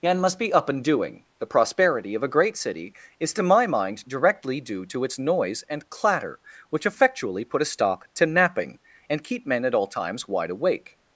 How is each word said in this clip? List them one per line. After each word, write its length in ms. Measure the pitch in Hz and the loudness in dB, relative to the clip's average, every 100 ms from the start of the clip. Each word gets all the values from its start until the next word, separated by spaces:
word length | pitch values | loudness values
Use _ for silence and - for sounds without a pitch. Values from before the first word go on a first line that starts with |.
And 160 | 170 185 | 0 2
must 200 | 185 185 | 0 0
be 120 | 226 | 0
up 160 | 175 - | 2 2
and 160 | 135 | -2
doing. 420 | 123 139 76 - _ _ | 0 0 -2 -8 _ _
The 60 | |
prosperity 680 | - 127 113 - 185 127 101 | 0 2 2 4 2 2 -4
of 80 | 107 | -4
a 40 | 131 | 0
great 300 | 147 202 214 | 2 2 -2
city 380 | 113 82 90 - - _ | -6 -6 -12 -16 -20 _
is 140 | 160 | -6
to 100 | - | -2
my 240 | 180 208 240 | 4 4 4
mind 360 | 120 95 107 - | 0 -2 -6 -10
directly 520 | 131 170 208 135 135 | 2 2 2 -6 -6
due 260 | 117 98 92 | -6 -8 -6
to 160 | 131 | -4
its 160 | 135 - | -4 -4
noise 440 | 135 180 95 - - | -2 0 0 -4 -8
and 200 | 151 - | -12 -10
clatter, 480 | - 214 175 82 - - - - | -2 0 0 -4 -12 -20 -20 -6
which 160 | 156 208 | -4 -4
effectually 580 | - 262 - 110 92 | 2 0 2 -6 -6
put 160 | 120 139 | -4 -2
a 40 | |
stop 400 | 147 - 101 92 - | -2 0 0 0 -8
to 100 | - | 0
napping, 540 | 160 165 180 139 87 - _ _ _ | 2 4 2 2 -6 -10 _ _ _
and 140 | 151 | -6
keep 220 | - 247 | -4 -8
men 180 | 143 123 | -2 0
at 120 | 127 | 2
all 120 | 117 98 | 2 0
times 400 | - 87 117 - | -2 -6 -6 -4
wide 220 | 95 82 | -2 -2
awake." 480 | 95 180 - - _ _ | 0 0 0 -6 _ _